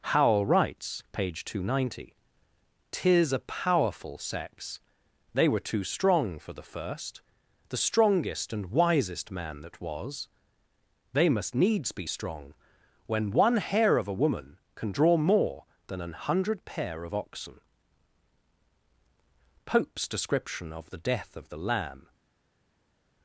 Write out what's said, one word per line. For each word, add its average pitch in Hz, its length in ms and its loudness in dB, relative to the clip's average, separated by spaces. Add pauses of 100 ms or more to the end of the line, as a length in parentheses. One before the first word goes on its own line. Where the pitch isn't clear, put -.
Howell 113 400 4
writes, 123 680 0
page 92 340 -4
two - 140 -4
hundred 98 140 -2
ninety, 131 400 -4 (800)
"'Tis 175 400 4
a 127 80 0
powerful 120 760 0
sex: - 640 -8 (560)
they 147 120 6
were 113 120 2
too 101 240 -2
strong 131 560 2
for - 140 -12
the 69 100 -12
first, - 580 -10 (480)
the - 80 -6
strongest 196 760 2
and 98 200 -4
wisest 139 600 2
man 82 300 -6
that - 180 -16
was; 85 480 -8 (880)
they 165 160 4
must 107 240 0
needs 175 380 0
be 87 160 -8
strong, 76 500 -8 (520)
when 110 240 0
one 208 260 4
hair 202 400 4
of 101 120 0
a 98 100 -4
woman 85 380 0 (200)
can 101 160 -4
draw 165 240 6
more 151 480 2 (240)
than 92 120 -4
an 85 120 -6
hundred 185 520 0
pair 85 380 -6
of 85 100 -6
oxen." - 460 -8 (2000)
Pope's - 440 0
description 101 640 -4
of 80 160 -10
the - 80 -10
death 120 400 -4
of 73 120 -12
the 78 100 -10
lamb 80 500 -4 (1160)